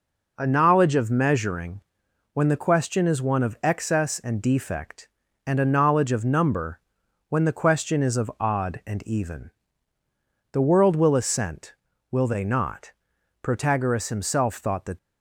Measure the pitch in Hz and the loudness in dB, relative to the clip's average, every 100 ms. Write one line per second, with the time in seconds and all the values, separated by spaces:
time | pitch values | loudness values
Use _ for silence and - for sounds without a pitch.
0 | _ _ _ - 135 139 165 185 175 143 | _ _ _ -4 0 4 6 6 4 2
1 | 113 123 135 143 107 87 85 98 _ _ | 0 0 2 2 0 -4 -8 -12 _ _
2 | _ _ _ 143 147 147 - 170 - 190 | _ _ _ -2 0 0 2 0 0 -2
3 | 175 147 131 135 120 107 151 170 - 156 | 0 0 0 0 0 -2 -2 -2 -2 -2
4 | 156 - 123 113 127 131 - 78 76 - | -2 -6 -6 -4 0 -2 -2 -8 -10 -20
5 | - _ _ _ - 135 135 143 147 151 | -20 _ _ _ -4 0 2 2 2 2
6 | 139 120 120 147 165 92 80 80 _ _ | 0 0 0 2 2 0 -6 -10 _ _
7 | _ _ _ 156 160 - 160 156 - 156 | _ _ _ 0 0 2 0 0 0 0
8 | 135 120 107 - 110 104 92 85 - 104 | 0 -2 -4 -4 -2 -2 -4 -8 -8 -10
9 | - 110 87 78 60 _ _ _ _ _ | -4 -4 -4 -10 -14 _ _ _ _ _
10 | _ _ _ _ _ 135 135 180 196 156 | _ _ _ _ _ 0 4 4 4 4
11 | 160 139 - - 95 78 - _ _ _ | 4 4 0 -4 -4 -6 -16 _ _ _
12 | _ 131 127 107 98 127 78 52 - _ | _ -2 0 -2 -2 -2 -2 -8 -20 _
13 | _ _ _ _ - 123 143 139 127 117 | _ _ _ _ -6 -2 0 0 0 -2
14 | - 107 95 147 120 - 110 95 - 90 | -2 -6 -2 0 0 -2 -6 -4 -6 -12
15 | _ _ | _ _